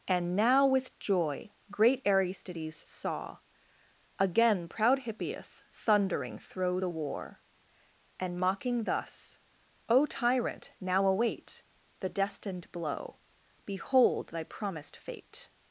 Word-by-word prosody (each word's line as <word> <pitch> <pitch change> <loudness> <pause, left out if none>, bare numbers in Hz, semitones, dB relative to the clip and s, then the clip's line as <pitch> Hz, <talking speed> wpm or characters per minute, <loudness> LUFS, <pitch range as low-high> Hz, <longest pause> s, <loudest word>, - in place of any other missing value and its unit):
And 180 -1 +1
now 250 +7 +6
with 265 -1 +2
joy 180 0 0 0.2
great 230 +6 +4
Aristides 180 -4 0
saw - - -2 0.8
Again 195 -1 +4
proud 230 +9 +3
Hippias 225 -4 -6
thundering 195 - +1
thro' 185 0 -2
the 185 -1 0
war. 160 -4 -5 0.8
And 180 -1 -3
mocking 210 +6 0
thus,' - - -3 0.5
O 255 +5 +7
tyrant, 250 -3 0
now 190 +1 +2
await 205 +5 0 0.4
The 190 - -2
destined 195 -2 -3
blow, 165 -4 -5 0.5
behold 245 +6 +3
thy 165 0 -4
promised 175 -3 -6
fate! - - -8
195 Hz, 105 wpm, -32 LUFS, 180-230 Hz, 0.8 s, O